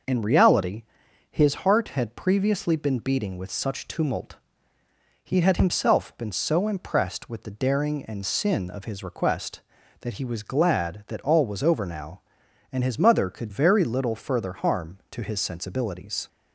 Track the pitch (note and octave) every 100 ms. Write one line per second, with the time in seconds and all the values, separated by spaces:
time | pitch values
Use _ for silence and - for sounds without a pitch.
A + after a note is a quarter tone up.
0 | - B2 G#2+ D3 A3 A#2+ F2+ G#2+ _ _
1 | _ _ _ - D3 - F#3+ G#3+ A3 C#3+
2 | A2+ - F#3 G3 G3+ G#3 - D#3+ C#3+ B2+
3 | C3 C3+ G2+ F#2 F#2 - C3+ - - -
4 | D#3 G2 - - _ _ _ _ _ _
5 | _ _ _ F#3 E3+ F3+ F#3+ - A#3+ D3+
6 | - - A2 - - D#3+ G#3 G3 - C#3+
7 | F#2 - - A#2 - G2+ C3 C#3 D3+ D3
8 | A2+ G#2 F#2+ - G#3 C#3 F2+ F#2 A#2 G2
9 | F#2 - E3+ G2 - - _ _ _ _
10 | B2 A2 B2+ A2+ - C3+ F3 A2 F2 G2
11 | - - C3+ E3 A#2 G2 D3 C#3 F#2 D#2+
12 | D2+ F2+ _ _ _ _ _ C3 B2+ A2+
13 | G#3 E3+ F#2 - G#2+ A2 D#3+ G#3+ C#3 B2
14 | B2+ A2 - B2+ G2 F#2 F3 G#2 E2 F#2+
15 | _ - A2+ G#2 - F2 - A2+ A#2 F2
16 | G2+ - - _ _